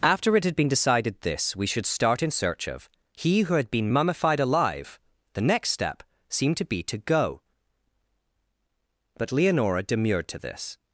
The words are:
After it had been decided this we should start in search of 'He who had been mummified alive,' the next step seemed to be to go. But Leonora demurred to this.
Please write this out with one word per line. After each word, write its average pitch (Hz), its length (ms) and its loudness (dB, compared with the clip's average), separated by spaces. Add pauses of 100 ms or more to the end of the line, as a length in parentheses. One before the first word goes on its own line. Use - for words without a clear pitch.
After 190 320 4
it 202 80 4
had 180 120 0
been 147 120 2
decided 120 540 2
this - 340 -4
we 98 120 -2
should 110 180 -2
start 120 380 0
in 160 80 -2
search - 360 -4
of - 220 -10 (260)
'He 190 260 2
who 180 120 0
had 143 180 0
been 110 220 0
mummified 156 480 2
alive,' 127 600 -2 (340)
the 95 80 -4
next 180 280 0
step - 340 -6 (260)
seemed 147 280 0
to - 80 -4
be 90 180 -4
to - 140 -8
go. 107 440 -2 (1800)
But - 140 -4
Leonora 127 520 2
demurred 110 460 0
to - 100 -12
this. - 400 -12 (140)